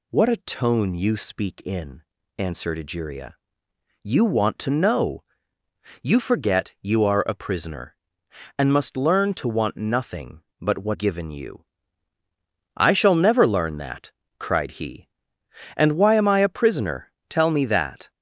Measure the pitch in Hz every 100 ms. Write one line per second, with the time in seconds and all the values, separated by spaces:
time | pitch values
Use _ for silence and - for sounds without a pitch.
0 | _ 127 233 226 - - 120 117 101 87
1 | 98 110 - - 98 - - 92 76 67
2 | _ _ _ - 92 85 85 80 76 87
3 | 78 69 64 - _ _ _ _ _ _
4 | 101 131 226 123 104 - - 147 190 240
5 | 98 69 _ _ _ _ _ _ - -
6 | 127 233 - 233 107 92 - _ 98 110
7 | 104 101 - 104 - 90 82 71 62 _
8 | _ _ _ - - - 139 143 - 131
9 | 143 190 202 190 120 110 107 - 107 123
10 | - 85 65 82 _ _ 92 98 101 101
11 | 101 85 80 71 62 50 _ _ _ _
12 | _ _ _ _ _ _ _ - 113 190
13 | 202 170 185 240 160 101 82 76 67 60
14 | - _ _ _ - 82 71 - 73 62
15 | _ _ _ _ _ - - - 156 151
16 | 208 220 208 196 196 - 233 175 95 67
17 | - _ _ - 160 151 127 98 71 -
18 | - _